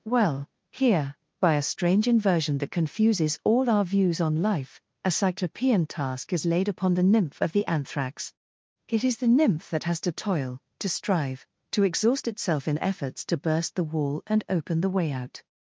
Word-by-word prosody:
Well, 205 Hz, -, +1 dB, 0.2 s
here, 170 Hz, -, +1 dB, 0.2 s
by 175 Hz, -4 st, +4 dB
a 145 Hz, -, +2 dB
strange 180 Hz, -, +1 dB
inversion 180 Hz, -11 st, +3 dB
that 140 Hz, 0 st, -5 dB
confuses 170 Hz, -2 st, +1 dB
all 245 Hz, +3 st, +3 dB
our 205 Hz, -3 st, +3 dB
views 185 Hz, -2 st, +1 dB
on 160 Hz, -1 st, +1 dB
life, 175 Hz, -10 st, -2 dB, 0.2 s
a 185 Hz, -, +3 dB
Cyclopean 190 Hz, +3 st, +1 dB
task 135 Hz, -2 st, -5 dB
is 170 Hz, -, 0 dB
laid 175 Hz, +3 st, +1 dB
upon 185 Hz, -2 st, 0 dB
the 180 Hz, -, +2 dB
nymph 195 Hz, -5 st, +3 dB
of -, -, 0 dB
the 205 Hz, +3 st, +2 dB
Anthrax. 140 Hz, -3 st, -4 dB, 0.6 s
It 225 Hz, 0 st, 0 dB
is 255 Hz, -3 st, +1 dB
the 250 Hz, -, -1 dB
nymph 235 Hz, -, +4 dB
that 155 Hz, -2 st, -2 dB
has 170 Hz, -1 st, -2 dB
to 180 Hz, -, -1 dB
toil, 145 Hz, -9 st, -3 dB, 0.2 s
to 195 Hz, -, -2 dB
strive, 150 Hz, -8 st, -2 dB, 0.2 s
to 205 Hz, -, +2 dB
exhaust 220 Hz, +8 st, +2 dB
itself 175 Hz, -10 st, -2 dB
in 150 Hz, 0 st, 0 dB
efforts 150 Hz, -9 st, -3 dB
to -, -, -1 dB
burst 160 Hz, +2 st, -1 dB
the 180 Hz, -, 0 dB
wall 150 Hz, -2 st, -3 dB
and 215 Hz, 0 st, +1 dB
open 165 Hz, -2 st, -1 dB
the 195 Hz, -, +1 dB
way 185 Hz, -5 st, 0 dB
out. 125 Hz, -2 st, -8 dB
175 Hz, 185 wpm, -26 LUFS, 155-205 Hz, 0.6 s, by